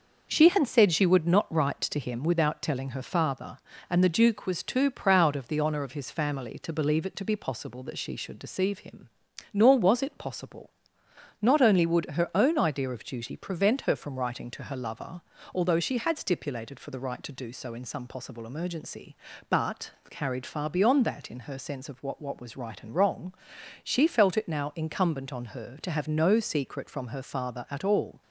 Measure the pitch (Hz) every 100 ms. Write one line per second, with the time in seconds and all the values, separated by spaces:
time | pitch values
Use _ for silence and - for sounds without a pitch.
0 | _ _ _ - 330 - 277 - 208 160
1 | 180 180 160 185 - 165 139 - - 151
2 | 127 120 151 165 151 - - 131 135 127
3 | - 180 156 135 - 123 _ - - 175
4 | 180 170 233 220 - 180 - 254 277 -
5 | 202 190 160 135 131 151 151 151 139 147
6 | - - 147 139 120 160 - 156 147 156
7 | 156 - 196 214 - - 123 123 127 -
8 | - 120 - 127 127 - 190 202 - -
9 | - _ _ - - 202 233 269 185 240
10 | 269 _ 135 - - - - _ _ _
11 | _ - - _ 214 294 240 185 170 170
12 | 165 139 170 185 269 339 175 143 131 120
13 | - 123 113 143 - 175 202 269 - 143
14 | 147 131 123 120 120 - 110 131 120 113
15 | - 175 _ - - 185 175 170 - 254
16 | 330 320 - 175 - 123 113 131 - 131
17 | 127 120 - 131 120 120 127 117 123 135
18 | 123 127 - 117 113 143 175 165 - -
19 | - - - - _ 160 123 - - _
20 | - - 143 127 - 151 151 175 208 285
21 | 180 120 - 127 135 135 - 135 131 127
22 | 135 - 143 - 120 143 117 107 110 143
23 | 196 110 175 - - - - - - -
24 | 311 - 196 208 - 151 143 - 156 -
25 | 175 135 135 131 117 127 110 123 - 151
26 | 147 151 165 226 - 147 135 - - 143
27 | 123 135 - 135 127 120 123 139 196 202
28 | 101 - _